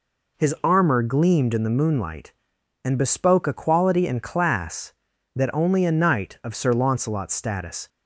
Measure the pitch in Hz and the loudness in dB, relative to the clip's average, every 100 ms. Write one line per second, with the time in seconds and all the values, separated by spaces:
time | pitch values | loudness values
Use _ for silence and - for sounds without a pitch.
0 | _ _ _ _ 151 151 156 185 175 123 | _ _ _ _ -2 0 2 4 4 2
1 | 117 135 175 170 123 110 110 120 160 143 | 2 2 4 4 2 0 0 0 0 0
2 | 85 78 - _ _ _ _ _ 127 131 | -4 -8 -16 _ _ _ _ _ -4 -2
3 | 135 - 180 180 151 - - 160 185 180 | -2 0 2 2 2 -4 0 2 2 0
4 | 180 123 - 175 175 107 85 - - _ | 0 -4 -4 -2 0 0 -4 -12 -16 _
5 | _ _ _ 127 131 151 170 190 180 160 | _ _ _ -4 -4 0 0 2 2 2
6 | 170 120 92 - 120 - 127 120 131 127 | 2 0 -4 -10 -10 -2 0 2 2 0
7 | - 104 92 - 120 98 85 - - _ | -4 -6 -6 -6 -6 -6 -8 -12 -16 _